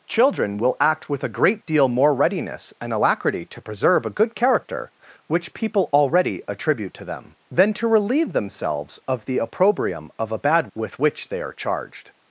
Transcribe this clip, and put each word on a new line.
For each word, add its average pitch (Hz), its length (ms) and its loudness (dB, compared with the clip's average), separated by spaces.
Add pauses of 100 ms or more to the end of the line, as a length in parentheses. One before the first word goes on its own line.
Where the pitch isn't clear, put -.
Children 135 500 2
will 120 220 0
act 151 300 0
with 143 140 -2
a 127 60 -4
great 139 380 0
deal 147 200 4
more 127 280 2
readiness 127 680 -2
and 117 100 -6
alacrity 117 540 0
to - 160 -14
preserve 127 420 2
a 107 120 -6
good 220 180 2
character 170 580 0 (360)
which 170 260 -2
people 208 400 0
already 143 540 2
attribute 104 480 -2
to 101 100 -14
them, 78 300 -10 (160)
than 185 220 4
to 233 140 -2
relieve 226 460 2
themselves 95 760 -4
of 131 180 -4
the 127 120 -2
opprobrium 113 800 0
of 107 140 -2
a 110 100 -4
bad 147 320 2
with 107 240 -6
which 147 300 0
they 90 160 -4
are 69 100 -8
charged. - 580 -6 (180)